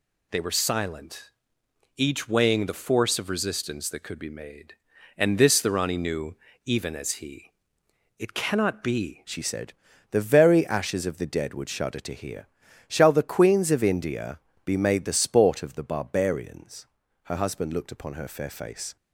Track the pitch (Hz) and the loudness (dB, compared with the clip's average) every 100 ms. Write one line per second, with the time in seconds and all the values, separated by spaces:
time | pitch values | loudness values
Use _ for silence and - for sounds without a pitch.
0 | _ _ _ 90 85 - - 113 98 76 | _ _ _ -6 -4 -4 -2 -2 -4 -8
1 | 71 - - _ _ _ _ _ _ - | -16 -20 -20 _ _ _ _ _ _ -2
2 | 139 139 - 113 117 110 98 98 - 127 | -2 -2 -2 2 4 4 0 -6 0 2
3 | 117 - 95 90 95 87 - 73 - 78 | 2 0 -4 -4 -4 -6 -8 -10 -10 -10
4 | - 80 78 76 73 71 - - _ _ | -12 -12 -12 -12 -16 -18 -20 -20 _ _
5 | - - 101 101 139 - 107 98 90 90 | -20 -4 0 4 4 4 2 0 0 -2
6 | 85 80 78 - _ _ - 120 90 76 | -2 -4 -8 -12 _ _ -4 -2 -2 -8
7 | 67 - 73 69 - _ _ _ _ _ | -8 -8 -12 -18 -20 _ _ _ _ _
8 | _ _ - - - 202 208 - 123 120 | _ _ -10 -6 -2 0 0 -2 -4 -2
9 | 85 - - - - - - _ _ _ | -4 -10 -14 -10 -8 -8 -10 _ _ _
10 | _ 107 107 147 165 170 - 107 - 95 | _ -2 6 8 8 6 4 -4 -2 -4
11 | 87 76 82 82 71 69 67 - 69 76 | -6 -6 -4 -4 -4 -8 -10 -6 -6 -6
12 | - 65 71 50 - _ _ - _ - | -12 -12 -12 -14 -16 _ _ -20 _ 6
13 | 160 151 - - 185 196 170 143 107 90 | 6 6 0 4 6 6 2 2 2 2
14 | 80 60 58 - _ _ - 95 101 101 | -2 -6 -8 -12 _ _ -2 2 4 2
15 | 87 - - 120 98 - 73 67 71 76 | 0 -2 4 6 6 2 -12 -12 -6 -6
16 | 64 95 95 76 50 50 50 - - _ | -2 0 0 -2 -8 -18 -20 -20 -20 _
17 | _ _ - 85 98 - 82 80 - - | _ _ -8 -4 -4 -4 -4 -4 -8 -14
18 | 78 71 69 - 71 - 57 58 - - | -12 -12 -12 -10 -10 -10 -12 -10 -14 -16
19 | _ | _